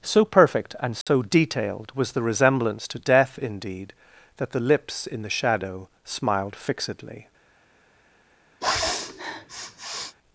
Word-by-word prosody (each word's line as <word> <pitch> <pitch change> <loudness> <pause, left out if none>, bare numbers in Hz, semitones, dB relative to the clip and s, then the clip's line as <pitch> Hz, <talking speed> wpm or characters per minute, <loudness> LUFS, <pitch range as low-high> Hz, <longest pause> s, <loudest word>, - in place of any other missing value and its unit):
So 215 -1 +5
perfect 185 -8 +5
and 120 -3 -4
so 140 0 +2
detailed 110 - 0
was 130 -3 -1
the 135 - -2
resemblance 115 -1 +2
to 120 - -8
death, 130 +1 +4
indeed, 95 -6 -9 0.4
that - - -6
the - - -2
lips 140 +5 0
in 125 - -8
the 105 - -10
shadow 95 -4 -1 0.2
smiled 100 -1 -2
fixedly. - - -7
115 Hz, 110 wpm, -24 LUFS, 105-135 Hz, 0.4 s, So